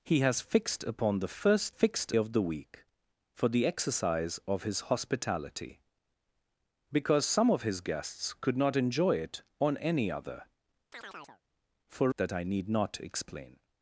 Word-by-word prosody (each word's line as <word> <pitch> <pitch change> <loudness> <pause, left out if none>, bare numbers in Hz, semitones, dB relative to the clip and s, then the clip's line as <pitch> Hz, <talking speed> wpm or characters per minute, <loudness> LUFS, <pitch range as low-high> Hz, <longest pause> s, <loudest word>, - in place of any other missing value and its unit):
He 160 -5 +3
has 130 -3 +3
fixed 225 0 +1
upon 110 -3 0
the 95 - -3
first 205 - +2
fixed 225 +1 +1
of 110 0 +2
the 110 -2 +3
week 75 -7 -7 0.5
for 125 - +2
the 120 +1 +2
exercise 80 +1 0
of 100 -1 -2
his 105 -3 -2
hospitality, - - -3 1.1
because 150 -1 +3
some 225 +2 +5
of 165 - +2
his 100 -5 -3
guests - - -4
could 130 -1 -2
not 140 0 +2
enjoy 135 +7 +3
it 80 - -8 0.2
on 145 0 +2
any 150 - 0
other, - - -8 1.4
for 135 - +1
that - - -2
I 90 -1 -3
need 95 +2 -3
not 110 -3 0
explain. 65 0 -8
120 Hz, 150 wpm, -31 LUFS, 95-150 Hz, 1.4 s, some